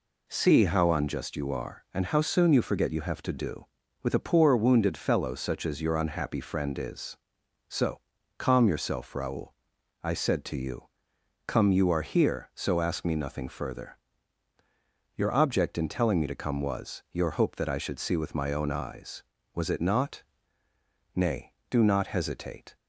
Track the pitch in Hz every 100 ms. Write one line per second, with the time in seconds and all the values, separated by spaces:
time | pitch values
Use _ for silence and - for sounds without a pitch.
0 | _ _ _ - 180 147 92 95 87 80
1 | 73 71 65 73 69 65 52 - _ 95
2 | 92 151 156 - 175 139 - 92 76 80
3 | 80 78 - 69 69 50 - _ _ _
4 | 127 160 - 170 156 123 117 123 98 78
5 | - 113 69 67 - 80 82 73 80 80
6 | 80 73 71 71 - 80 71 69 62 52
7 | - - _ _ _ _ _ - 80 -
8 | _ _ _ _ - 127 113 76 - 65
9 | - 69 67 67 - _ _ _ _ _
10 | 85 85 - 85 - 71 65 62 - _
11 | _ _ _ _ - 117 104 95 92 82
12 | 76 175 135 64 - - - 85 85 -
13 | 85 80 69 71 64 - 69 62 53 -
14 | _ _ _ _ _ _ _ _ _ _
15 | _ - 104 131 151 104 85 - 80 -
16 | 117 90 71 69 76 71 69 60 60 -
17 | _ 85 87 - 110 - 73 71 - 71
18 | - 87 76 76 71 73 73 73 62 -
19 | - - _ _ _ - 85 82 87 110
20 | 139 - _ _ _ _ _ _ _ _
21 | _ 90 90 65 - _ _ 123 107 98
22 | 98 95 78 69 65 - - _